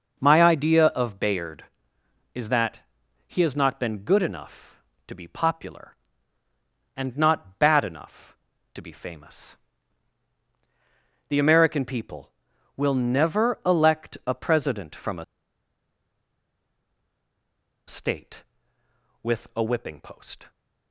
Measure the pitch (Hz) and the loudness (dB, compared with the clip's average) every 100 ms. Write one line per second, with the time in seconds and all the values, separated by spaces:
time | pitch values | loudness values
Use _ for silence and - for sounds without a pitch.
0 | _ _ 139 160 170 156 156 160 156 131 | _ _ 4 6 6 4 2 4 4 2
1 | 120 98 107 95 85 78 - _ _ _ | -4 -2 -2 -2 -6 -12 -20 _ _ _
2 | _ _ _ 127 110 120 113 - _ _ | _ _ _ -10 -2 0 0 -6 _ _
3 | _ _ _ - 165 135 139 - 117 104 | _ _ _ -2 0 2 0 0 -4 -4
4 | 101 202 165 82 73 - - _ _ _ | 0 0 0 -6 -14 -20 -20 _ _ _
5 | - 92 85 - 165 - 92 80 - _ | -16 -16 -14 -2 -2 -2 -12 -14 -20 _
6 | _ _ _ _ _ _ _ _ _ - | _ _ _ _ _ _ _ _ _ -8
7 | 131 127 156 156 - _ 156 151 104 80 | -6 0 0 0 -6 _ 2 2 0 -10
8 | - - - _ _ _ _ - 87 78 | -16 -20 -20 _ _ _ _ -18 -18 -14
9 | 92 80 69 - - - _ _ _ _ | -14 -14 -18 -18 -20 -20 _ _ _ _
10 | _ _ _ _ _ _ _ _ _ _ | _ _ _ _ _ _ _ _ _ _
11 | _ _ _ 143 143 160 160 151 127 123 | _ _ _ 0 4 4 4 0 -4 -6
12 | - 73 - _ _ _ _ - 143 131 | -8 -14 -16 _ _ _ _ -2 0 0
13 | 120 131 160 190 233 226 - 175 156 156 | 0 2 2 2 -2 -2 0 4 4 2
14 | - - - 123 - 160 139 104 80 - | -8 -8 -6 -6 0 0 0 -4 -8 -8
15 | - 90 82 _ _ _ _ _ _ _ | -6 -6 -10 _ _ _ _ _ _ _
16 | _ _ _ _ _ _ _ _ _ _ | _ _ _ _ _ _ _ _ _ _
17 | _ _ _ _ _ _ _ _ - - | _ _ _ _ _ _ _ _ -16 -8
18 | 143 82 _ - _ _ _ _ _ _ | -6 -6 _ -20 _ _ _ _ _ _
19 | _ _ 117 117 - - 113 120 - 76 | _ _ -4 -4 -4 -6 -4 -4 -6 -14
20 | - - - - - _ _ _ _ | -20 -20 -18 -18 -20 _ _ _ _